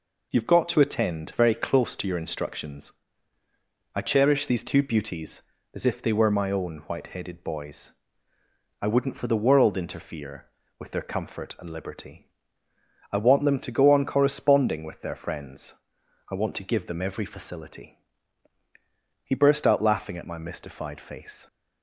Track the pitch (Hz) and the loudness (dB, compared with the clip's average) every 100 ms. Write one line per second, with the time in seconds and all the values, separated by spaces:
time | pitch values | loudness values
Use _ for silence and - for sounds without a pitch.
0 | _ _ _ 123 - 170 165 160 139 - | _ _ _ -2 4 4 6 4 4 2
1 | 101 80 80 - 120 110 - 135 120 - | 0 -2 -6 2 2 2 2 2 2 -2
2 | 98 90 82 - 87 - 76 71 - _ | -2 -2 -2 -4 -4 -6 -10 -6 -8 _
3 | _ _ _ _ _ _ _ _ _ 101 | _ _ _ _ _ _ _ _ _ -6
4 | - 139 139 139 - 123 - 139 139 113 | 2 4 4 2 2 2 4 2 2 0
5 | - 82 78 - _ _ _ 101 127 - | 0 -4 -4 -6 _ _ _ 0 0 0
6 | 117 107 110 101 98 98 87 78 - 82 | -2 2 2 2 0 -2 -2 -8 -8 -8
7 | - 92 87 80 - 78 73 73 - _ | -8 -10 -10 -8 -6 -6 -6 -8 -8 _
8 | _ _ _ _ _ _ _ _ 107 117 | _ _ _ _ _ _ _ _ 0 2
9 | 135 - 117 110 117 139 117 92 85 87 | 0 -6 -2 2 4 6 4 2 -4 -8
10 | - 80 71 69 _ _ _ _ - 90 | -8 -10 -10 -12 _ _ _ _ -6 -6
11 | - 95 87 - 76 - 87 80 78 76 | -4 -6 -6 -10 -12 -12 -10 -8 -8 -12
12 | - 78 _ _ _ _ _ _ _ _ | -14 -18 _ _ _ _ _ _ _ _
13 | _ 104 113 139 143 135 - 117 143 143 | _ 2 4 4 4 0 -2 4 6 6
14 | 139 139 139 - - 143 123 80 80 - | 2 2 2 2 4 4 4 -2 -6 -10
15 | 80 71 - 78 67 67 - - _ _ | -10 -8 -6 -6 -8 -8 -8 -8 _ _
16 | _ _ - 95 104 - 95 110 - 85 | _ _ -10 -4 -2 -4 -2 -4 -2 -4
17 | 95 104 101 98 - 85 78 - - _ | -4 -4 -6 -4 -6 -6 -10 -14 -16 _
18 | _ _ _ _ _ _ _ _ _ _ | _ _ _ _ _ _ _ _ _ _
19 | _ _ _ 131 147 147 123 107 107 104 | _ _ _ 4 4 6 4 4 2 0
20 | - 87 87 82 82 - - - 76 73 | -4 -10 -8 -8 -6 -8 -10 -8 -10 -10
21 | - 71 - - - _ _ _ | -12 -12 -6 -6 -6 _ _ _